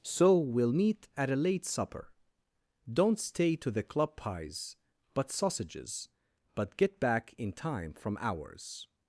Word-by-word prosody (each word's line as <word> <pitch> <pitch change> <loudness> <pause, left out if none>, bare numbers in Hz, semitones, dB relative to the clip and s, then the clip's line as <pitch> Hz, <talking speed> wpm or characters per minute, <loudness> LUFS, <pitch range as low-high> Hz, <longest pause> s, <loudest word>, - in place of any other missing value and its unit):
So 185 +2 +7
we'll 120 -6 +2
meet 215 +5 +2
at 140 -1 0
a 135 - +2
late 180 +6 +1
supper; - - -4 0.8
don't 205 - +4
stay 170 -5 +2
to 135 - -3
the 110 -3 -2
club 150 +7 0
pies 85 -8 -7 0.4
but 135 0 -1
sausages, 190 - -3 0.5
but 105 - -3
get 195 0 +2
back 115 -1 +1
in 110 -5 -5
time 95 - -6
from 105 +2 -5
ours. - - -6
140 Hz, 145 wpm, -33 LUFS, 110-180 Hz, 0.8 s, So